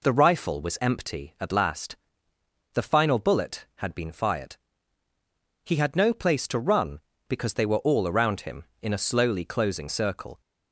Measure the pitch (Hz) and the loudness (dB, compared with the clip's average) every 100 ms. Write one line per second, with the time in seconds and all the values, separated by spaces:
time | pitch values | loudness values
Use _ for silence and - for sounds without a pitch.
0 | 139 123 151 175 - 76 82 - 123 127 | 2 6 6 4 -2 -4 -4 -2 -2 -2
1 | - 76 71 _ 92 101 90 76 - - | -4 -10 -10 _ -2 2 0 -2 -12 -16
2 | _ _ _ _ _ _ _ - - 151 | _ _ _ _ _ _ _ -6 2 2
3 | 156 120 196 185 87 - - _ 98 82 | 4 2 4 2 0 -8 -16 _ -8 -6
4 | 82 - 107 80 - - _ _ _ _ | -10 -4 -2 -2 -8 -20 _ _ _ _
5 | _ _ _ _ _ _ - 151 147 165 | _ _ _ _ _ _ -4 0 0 2
6 | 220 226 180 143 - 120 135 208 82 71 | 2 2 0 0 0 -2 2 0 0 -8
7 | _ _ _ 131 113 - 107 107 151 131 | _ _ _ -4 -2 0 0 2 2 2
8 | 90 98 117 98 - 67 - _ 110 101 | 2 2 2 -2 -8 -12 -16 _ -4 -4
9 | - 120 123 95 87 - 107 90 76 - | 0 2 2 0 -4 -2 -2 -2 -8 -4
10 | 104 87 - - _ _ _ | -4 -4 -12 -16 _ _ _